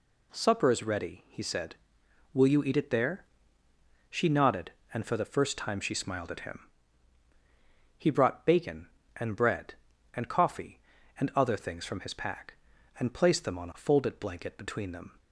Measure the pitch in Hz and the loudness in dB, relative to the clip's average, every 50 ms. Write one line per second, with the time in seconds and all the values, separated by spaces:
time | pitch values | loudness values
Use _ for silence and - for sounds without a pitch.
0 | _ _ _ _ _ _ - - - 233 226 226 - 131 117 - - 110 107 101 | _ _ _ _ _ _ -10 0 2 2 4 6 4 4 4 2 0 -2 -2 -2
1 | 98 85 90 - _ _ - - 107 - - 92 82 82 - _ _ _ _ _ | -2 -6 -10 -14 _ _ -12 -10 -8 -4 -4 -6 -6 -6 -12 _ _ _ _ _
2 | _ _ _ _ _ _ - 131 135 135 143 147 135 135 131 147 143 - 127 113 | _ _ _ _ _ _ 4 4 6 6 6 2 2 2 -2 -2 0 0 0 0
3 | 117 143 185 - - _ _ _ _ _ _ _ _ _ _ _ _ _ _ _ | 0 -2 -4 -8 -14 _ _ _ _ _ _ _ _ _ _ _ _ _ _ _
4 | _ _ - - - 165 147 147 139 127 107 90 82 - - _ _ _ - 120 | _ _ -4 0 2 4 4 6 6 4 4 2 -8 -10 -18 _ _ _ -6 -6
5 | 107 - 120 107 101 - - 143 139 - - - - - 104 98 - - 107 - | -2 -2 -2 -2 -2 0 2 0 2 2 -2 -6 -6 -6 -4 -4 -4 -4 -4 -4
6 | - 101 92 90 85 85 85 - - 101 - - - - _ _ _ _ _ _ | -4 -4 -6 -6 -6 -8 -10 -10 -10 -12 -12 -14 -18 -20 _ _ _ _ _ _
7 | _ _ _ _ _ _ _ _ _ _ _ _ _ - _ _ _ _ _ _ | _ _ _ _ _ _ _ _ _ _ _ _ _ -20 _ _ _ _ _ _
8 | - 160 135 147 131 117 - - _ - 170 175 165 - 80 80 87 - _ _ | 0 2 4 6 4 4 2 2 _ 4 4 4 2 -4 -12 -12 -14 -18 _ _
9 | _ _ _ - 117 113 104 - 120 117 95 78 - - - - _ _ _ _ | _ _ _ -6 -4 -4 0 2 2 2 2 0 -6 -14 -20 -20 _ _ _ _
10 | _ _ - 123 117 - - - 175 156 - - 87 - - _ _ _ _ _ | _ _ -8 -8 -8 -2 2 2 2 2 0 -8 -12 -14 -16 _ _ _ _ _
11 | - - _ - 139 135 - 139 135 123 107 - - 92 85 85 - - 107 95 | -20 -20 _ -4 -4 0 2 2 2 2 0 -4 -4 -8 -8 -8 -8 -8 -8 -8
12 | - - - - - 104 - - - - - _ _ _ - _ _ _ _ - | -8 -10 -10 -8 -6 -8 -8 -8 -14 -20 -20 _ _ _ -20 _ _ _ _ -4
13 | 127 120 - - 180 180 165 - - - 90 87 87 87 - - - - 147 143 | -4 -4 0 2 4 4 4 2 -2 -6 -6 -6 -10 -12 -14 -6 0 2 2 4
14 | 131 113 - - - 101 90 85 - 92 - - 104 - - 117 104 92 85 87 | 4 0 -6 -4 -8 -8 -8 -8 -10 -10 -10 -10 -12 -8 -6 -6 -6 -6 -8 -12
15 | 87 95 - _ _ _ | -14 -16 -20 _ _ _